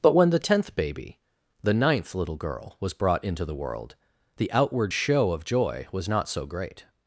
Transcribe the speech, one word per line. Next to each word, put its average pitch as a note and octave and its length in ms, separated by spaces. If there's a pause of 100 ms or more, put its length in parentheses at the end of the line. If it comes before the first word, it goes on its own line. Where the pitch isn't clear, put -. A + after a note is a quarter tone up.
But - 140
when F3 140
the E3+ 100
tenth G3+ 360
baby, - 440 (440)
the G#2 100
ninth B2 420
little D#2+ 200
girl, C2 440
was F#2+ 140
brought F2+ 300
into F2 220
the D2+ 100
world, A#1+ 400 (420)
the - 140
outward A#2+ 420
show C3+ 400
of D#2 120
joy F#2 480
was F#2 160
not G#2+ 200
so C#2+ 180
great. E2+ 400 (200)